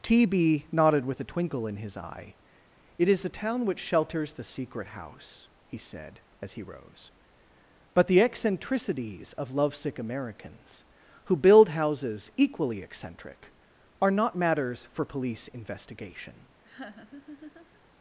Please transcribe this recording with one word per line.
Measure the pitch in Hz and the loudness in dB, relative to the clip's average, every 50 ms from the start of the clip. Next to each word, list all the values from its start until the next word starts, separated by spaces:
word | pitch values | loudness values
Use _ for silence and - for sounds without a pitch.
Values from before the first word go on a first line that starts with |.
T | - - 226 233 240 | 2 4 4 4 6
B | 180 190 185 165 160 156 147 - - | 4 4 4 4 4 4 2 0 -2
nodded | - 160 156 156 151 143 120 | 2 4 6 6 4 4 0
with | 131 135 - | -2 -6 -6
a | 120 | -8
twinkle | - - 175 175 170 - 127 110 | -6 -4 -4 -4 -2 -4 -4 -4
in | 107 101 | -6 -6
his | 98 113 101 98 101 | -8 -8 -10 -10 -10
eye. | 87 - - - - - - _ _ _ _ _ _ _ _ _ _ _ _ - | -12 -12 -12 -14 -16 -16 -20 _ _ _ _ _ _ _ _ _ _ _ _ 2
"It | 175 185 | 4 4
is | 196 185 | 4 2
the | - 180 - | 0 -8 -8
town | - 208 214 233 254 240 | -6 -6 -4 -4 -2 -2
which | 202 180 - | -2 -4 -4
shelters | - - 185 165 156 - - 160 151 147 | -4 0 2 2 2 2 -2 -4 -4 -4
the | - - 117 | -8 -12 -12
Secret | - - - 131 120 - 113 95 - | -10 -8 -8 -8 -8 -8 -10 -10 -10
House," | - 101 82 73 67 - - - - - - _ _ _ _ | -12 -14 -14 -14 -16 -18 -16 -16 -16 -16 -18 _ _ _ _
he | _ - | _ -12
said, | 110 - - - 85 76 71 - - _ _ _ _ | -12 -12 -12 -12 -12 -14 -14 -18 -20 _ _ _ _
as | 101 98 - | -12 -12 -10
he | 110 | -12
rose, | 98 90 - 65 - - - - - - _ _ _ _ _ _ _ _ _ _ _ _ _ _ _ _ _ | -12 -12 -14 -18 -20 -20 -20 -20 -20 -20 _ _ _ _ _ _ _ _ _ _ _ _ _ _ _ _ _
"but | 180 180 | 4 4
the | - 185 180 | 8 8 6
eccentricities | 226 247 - - - 220 190 - - - 269 254 - - 160 131 117 107 98 78 - - | 6 6 2 0 0 0 0 0 -2 -2 -2 -2 -2 -4 -4 -4 -6 -8 -10 -12 -12 -12
of | - - 143 120 131 | -8 -8 -8 -4 0
lovesick | 143 147 147 - - - 147 - - | 2 2 0 0 -4 -8 -6 -6 -6
Americans, | 117 110 120 139 131 117 101 - - - - - _ - - - - _ _ _ _ _ - - _ | -8 -6 -6 -6 -8 -8 -12 -14 -18 -18 -20 -20 _ -18 -18 -18 -18 _ _ _ _ _ -20 -20 _
who | - 185 | 0 0
build | 143 131 185 208 220 214 196 | 6 8 10 12 12 10 8
houses | 151 165 156 151 151 131 135 120 107 104 - - _ | 6 -2 0 0 0 -2 -4 -6 -6 -6 -10 -10 _
equally | - 277 277 285 - 156 123 113 98 | 2 2 2 2 -2 -2 -2 -2 -6
eccentric, | 85 - - - - 87 82 - - 76 69 _ - - _ _ _ _ _ _ _ _ _ _ | -8 -10 -10 -10 -10 -10 -14 -14 -16 -18 -18 _ -20 -20 _ _ _ _ _ _ _ _ _ _
are | 196 196 | 0 2
not | 196 202 220 240 - | 2 2 0 -2 0
matters | 180 175 165 160 147 135 123 123 - - | 0 0 2 2 0 0 -4 -6 -8 -12
for | - - - 151 | -12 -6 -6 -6
police | - - 139 127 123 113 - - - | -4 -4 -6 -4 -4 -4 -6 -8 -10
investigation. | - 120 107 - 98 - - - 113 - 113 95 87 - - - - - - _ _ _ _ _ - - 262 208 202 220 196 - 269 285 _ - 294 277 311 302 _ 330 330 _ _ _ _ _ _ _ | -12 -14 -10 -10 -10 -10 -12 -14 -14 -14 -14 -14 -14 -16 -16 -16 -18 -20 -20 _ _ _ _ _ -18 -16 -16 -16 -14 -18 -20 -18 -20 -20 _ -18 -18 -18 -18 -20 _ -20 -20 _ _ _ _ _ _ _